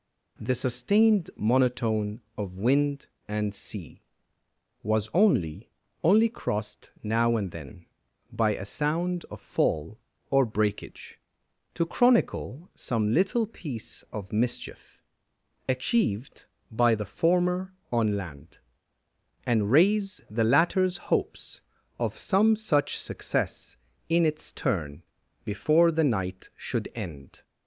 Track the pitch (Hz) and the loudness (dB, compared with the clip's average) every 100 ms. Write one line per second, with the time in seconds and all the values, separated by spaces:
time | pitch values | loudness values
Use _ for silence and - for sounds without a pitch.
0 | _ _ _ _ 117 123 131 - - 208 | _ _ _ _ -4 -2 -2 -4 2 4
1 | 226 214 156 - 104 127 131 - 117 110 | 6 4 0 -2 2 4 2 2 0 0
2 | 104 104 _ - 98 92 113 139 147 139 | -2 -6 _ -6 -6 -2 2 2 2 -4
3 | - _ - 104 104 - - 104 73 - | -14 _ -6 -2 -2 -4 -8 -8 -10 -16
4 | _ _ _ _ _ _ _ _ 107 107 | _ _ _ _ _ _ _ _ 0 0
5 | 104 170 214 123 80 78 - _ _ _ | 0 2 4 4 0 -8 -14 _ _ _
6 | 160 214 226 - - 104 104 - - _ | 2 4 2 -2 -2 -2 -4 -14 -20 _
7 | 107 113 117 117 98 82 69 85 - _ | -2 0 2 0 -2 -6 -10 -14 -20 _
8 | _ _ _ 110 110 - 101 - 147 165 | _ _ _ -2 0 0 -6 -4 -2 0
9 | 175 175 - 104 - - 135 80 76 107 | -2 -4 -6 -12 -6 0 0 0 -8 -14
10 | _ _ _ 135 120 104 107 - - - | _ _ _ 0 0 2 0 0 -12 -14
11 | - - _ _ _ _ _ - 165 - | -18 -20 _ _ _ _ _ -4 -4 4
12 | 240 233 - 82 76 131 175 - - 117 | 4 6 2 -6 -6 -10 -16 -14 -2 0
13 | 104 131 196 240 226 - 160 113 - - | 2 2 2 0 -4 -6 -6 -6 -6 -10
14 | - 107 95 107 123 - - 104 - _ | -8 -10 -2 0 0 -2 -10 -14 -20 _
15 | _ _ _ _ _ _ - 127 - 233 | _ _ _ _ _ _ -4 -4 0 2
16 | 151 101 131 - - _ _ 113 120 107 | 2 -2 -8 -18 -20 _ _ 0 2 2
17 | 101 - 165 180 180 180 190 _ _ 120 | -2 0 2 4 2 -2 -6 _ _ 0
18 | 110 101 87 71 80 - _ _ _ _ | 2 0 -4 -10 -16 -20 _ _ _ _
19 | _ _ _ _ 123 117 101 139 196 214 | _ _ _ _ 0 0 4 4 4 0
20 | 196 - - 107 110 139 175 190 185 - | -4 -10 -6 0 2 4 2 0 0 -2
21 | - 147 - - - - _ _ _ - | 0 0 0 -12 -12 -14 _ _ _ -4
22 | 113 - - 190 220 220 - 147 - - | -4 -4 -2 2 4 2 2 2 2 -6
23 | - 101 - 135 98 - - - _ _ | -4 -6 -2 0 -2 -6 -12 -18 _ _
24 | _ 170 160 151 - - 143 95 73 80 | _ 2 2 0 -10 -2 0 0 -2 -12
25 | _ _ _ _ - 101 - 156 170 156 | _ _ _ _ -8 -6 2 4 4 4
26 | 151 104 92 - - _ - 117 104 - | 2 2 -2 -6 -20 _ -4 -4 -4 -6
27 | 92 71 67 - _ _ | -6 -8 -14 -18 _ _